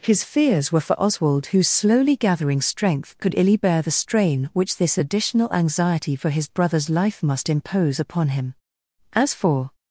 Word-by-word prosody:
His 215 -4 +2
fears 235 - +1
were 165 -1 +2
for - - -2
Oswald, 150 -9 0
whose 190 -3 +3
slowly 250 +7 +4
gathering 170 - 0
strength 150 +2 -2
could 195 -3 -2
illy 195 +4 +4
bear 180 -6 +1
the 160 - -5
strain 155 -6 0
which 185 +1 -1
this 175 -2 0
additional 215 - 0
anxiety 165 -2 0
for 140 +5 -4
his 150 -1 -2
brother's 165 -3 -1
life 190 +6 -1
must 140 -3 -1
impose 155 -1 -1
upon 160 +1 -2
him. 130 -2 -4 0.6
As 260 +6 +2
for 135 -8 -1
170 Hz, 170 wpm, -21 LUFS, 145-200 Hz, 0.6 s, slowly